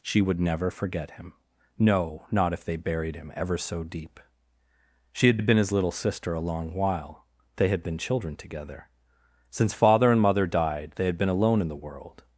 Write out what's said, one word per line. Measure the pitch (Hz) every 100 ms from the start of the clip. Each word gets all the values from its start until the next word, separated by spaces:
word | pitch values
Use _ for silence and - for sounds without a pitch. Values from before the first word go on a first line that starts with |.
She | - 107
would | 95 87
never | 87 82 90
forget | - 95 87 78
him, | - 85 _ _ _ _ -
no, | 110 95 80 78 -
not | 104 87
if | 85
they | -
buried | 82 82 82 80
him | 80 -
ever | - 90 87
so | - 85
deep. | 80 82 78 - _ _ _ _ _ _ _ _ _
She | - 123
had | 110
had |
been | 110 110
his | 98
little | 101 90
sister | - 107 - 90
a | 82
long | 82 82 80
while; | 90 98 87 73 - _ _ _ -
they | 95
had | 95
been | 87 82
children | - 127 87
together. | 73 - 78 73 69 - _ _ _ _ _ _
Since | - 110
father | - 110 113 123
and | 117
mother | 104 98 92
died | 87 80 76 76
they | -
had | 92 87
been | 98
alone | 92 110 110
in | 85
the | 71
world. | 73 71 - - _